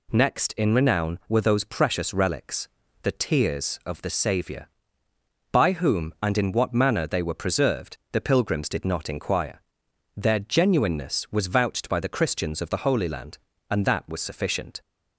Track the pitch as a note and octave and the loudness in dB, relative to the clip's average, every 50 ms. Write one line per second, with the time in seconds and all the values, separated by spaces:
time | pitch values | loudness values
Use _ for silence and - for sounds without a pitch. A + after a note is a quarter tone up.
0 | _ - - A2 C3 - _ - - - - - G#2+ G#2+ A2 B2 C#3 C3+ G2+ F2 | _ 0 2 2 2 2 _ -4 -8 -6 -2 0 2 2 4 4 4 4 4 2
1 | D#2+ D#2+ E2+ - _ - A2 A2+ F#2+ A2 G#2+ G#2 - _ - - D#3 C3 - - | 2 0 -2 -6 _ 0 0 2 4 4 2 2 0 _ 0 0 0 0 0 -4
2 | E2+ - - F#2+ F#2+ F#2 D#2 B1 _ - - - - _ _ _ _ _ _ _ | -4 -2 0 0 2 2 0 -4 _ -10 -10 -10 -10 _ _ _ _ _ _ _
3 | - G#2 - _ - - D#3+ C#3 A2+ E2+ C#2+ C#2+ - - - - _ - F2 - | -6 -6 -4 _ -2 0 2 2 2 2 0 -2 -6 -6 -8 -8 _ -10 -8 -6
4 | - F2+ - - - A2 G2 F#2 E2+ - D2 - - _ _ _ _ _ _ _ | -6 -6 -4 -2 0 0 0 0 -2 -4 -10 -10 -12 _ _ _ _ _ _ _
5 | _ _ _ _ _ _ _ _ _ _ - B2 C3+ F3 F#3+ D#3+ F3+ D#3 G#2+ F2 | _ _ _ _ _ _ _ _ _ _ 4 4 4 4 2 2 2 2 2 2
6 | D#2+ D#2+ - _ - G#2 G2+ G#2 G2 F#2+ F2+ A#2 B2 - A#2+ A#2+ C3 C3+ A#2 F#2 | 0 -4 -6 _ -2 0 2 2 2 2 2 2 0 2 2 2 2 2 2 0
7 | D#2 D#2 - F2+ F2 E2 D#2+ - - F#2+ E2 - C#3+ A#2 D#2 B1+ - - - _ | -2 -2 -2 -2 -2 -2 -4 -4 -4 -2 0 2 2 2 0 -2 -8 -14 -20 _
8 | _ _ - A2+ - - C3+ B2+ A#2 - F#2 D2+ D2+ - - - - F#2+ F2+ D#2+ | _ _ -4 -4 0 2 2 2 2 2 -2 -2 -2 -4 -6 -2 0 0 0 0
9 | - - D2 D2+ - - G2 F2+ D#2+ C#2 - - _ _ _ _ _ _ _ _ | -2 -6 -8 -8 -2 0 0 0 0 -4 -8 -18 _ _ _ _ _ _ _ _
10 | _ _ _ G#2+ G2+ A2+ A2 G#2 G2+ - - D#3+ F3+ G3+ F#3 D3+ A2 F2+ E2 D2 | _ _ _ 0 2 2 2 2 0 0 2 2 4 4 4 4 2 2 0 -2
11 | C2+ - - - - _ - G#2+ G2 F#2 F#2 B2+ B2 A2+ - - - - F#2+ F2 | -4 -6 -6 -8 -6 _ -2 -2 -2 2 0 0 0 0 -2 -8 -4 -2 -2 -2
12 | E2 F2+ - - E3+ - - - - D#2 D#2 - E2+ - - F#2+ - C#3 C3+ A2+ | -2 -4 -2 -2 -2 -2 0 -4 -4 -4 -2 -4 -2 -4 -4 -2 0 0 2 2
13 | F#2 E2 D2 C2 B1 - - _ _ _ _ _ _ _ G#2+ G2+ G2 B2+ A2+ E2+ | 0 -2 -4 -6 -8 -14 -16 _ _ _ _ _ _ _ 0 0 2 2 0 -2
14 | - - D#2+ - - - - - G2 F2+ - - - - - - _ _ _ _ | -4 -6 -8 -6 -6 -8 -4 -4 -4 -2 -2 -6 -6 -10 -16 -18 _ _ _ _
15 | _ _ _ | _ _ _